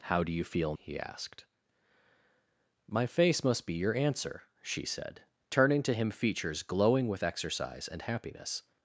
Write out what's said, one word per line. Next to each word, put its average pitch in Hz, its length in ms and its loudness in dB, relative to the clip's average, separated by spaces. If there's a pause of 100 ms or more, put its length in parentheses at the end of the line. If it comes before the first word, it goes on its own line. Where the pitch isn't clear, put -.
"How 87 200 2
do 82 80 0
you 85 120 -2
feel?" 80 340 -2
he 71 220 -10
asked. - 460 -12 (1400)
"My 113 200 0
face 170 380 4
must 123 220 2
be 85 80 -4
your 98 200 0
answer," 143 480 -2 (200)
she - 220 -6
said, - 380 -8 (260)
turning 139 340 6
to 127 120 2
him 110 160 0
features 92 520 -2
glowing 113 460 4
with 95 140 -2
exercise 65 640 -4
and - 140 -10
happiness. - 600 -8 (220)